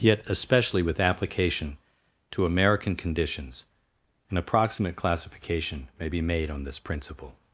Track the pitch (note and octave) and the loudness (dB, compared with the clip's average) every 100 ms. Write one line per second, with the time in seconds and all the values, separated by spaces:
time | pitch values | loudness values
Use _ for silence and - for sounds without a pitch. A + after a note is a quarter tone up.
0 | A2 G#2+ - F#2 - B2+ A2+ F#2+ E2 D#2+ | 6 6 2 -2 4 4 4 0 0 2
1 | F2+ F2+ G2 - F2+ - D2+ C#2+ _ _ | 2 2 -2 0 0 0 -6 -10 _ _
2 | _ _ _ - F2 F2+ G2 G#2 - F2+ | _ _ _ -2 0 4 4 4 -2 -4
3 | F2 D#2+ D#2 - C2 - - _ _ _ | -4 -2 -2 -4 -10 -12 -14 _ _ _
4 | _ _ _ F#2 - A2 A2 - F#2 E2+ | _ _ _ -4 2 2 2 0 -4 -2
5 | F#2 E2+ - - - E2+ D#2 D2 C2 _ | -2 -2 -4 -14 -4 -4 -4 -8 -12 _
6 | D#2+ E2+ D#2+ E2+ D#2 D2 C#2 - - D2+ | -4 -2 0 0 -2 -6 -8 -10 -8 -8
7 | - C#2 C#2+ - _ | -6 -12 -16 -20 _